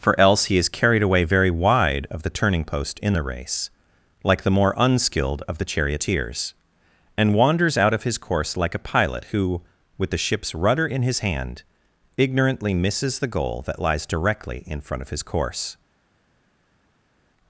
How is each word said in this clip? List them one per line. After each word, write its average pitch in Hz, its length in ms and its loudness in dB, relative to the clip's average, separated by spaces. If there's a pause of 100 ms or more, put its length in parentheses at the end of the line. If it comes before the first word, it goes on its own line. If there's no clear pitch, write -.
For - 180 2
else 98 260 6
he 98 120 2
is 85 100 2
carried 113 360 2
away 92 200 4
very 95 280 4
wide 85 580 0
of 76 140 -10
the 82 80 -4
turning 92 340 0
post - 340 -6
in 104 140 0
the 90 100 2
race, 65 480 -8 (540)
like 95 200 2
the 98 80 4
more 98 260 4
unskilled 95 680 0
of - 120 -6
the - 80 -4
charioteers; 73 880 -2 (640)
and 107 180 4
wanders 156 420 4
out 107 160 4
of 110 100 -4
his 120 140 -2
course - 380 -4
like 85 180 -2
a - 120 -6
pilot 71 460 -2
who, 92 300 0 (360)
with 95 140 -2
the 92 60 0
ship's - 380 -4
rudder 120 320 2
in 131 140 -4
his 123 180 0
hand, 65 440 -4 (520)
ignorantly 131 580 2
misses 101 460 0
the 139 80 -2
goal 65 400 -4
that - 140 -6
lies 78 240 0
directly 80 600 -4
in 76 140 -6
front 67 240 -8
of 67 60 -14
his 76 120 -8
course. - 540 -6 (1700)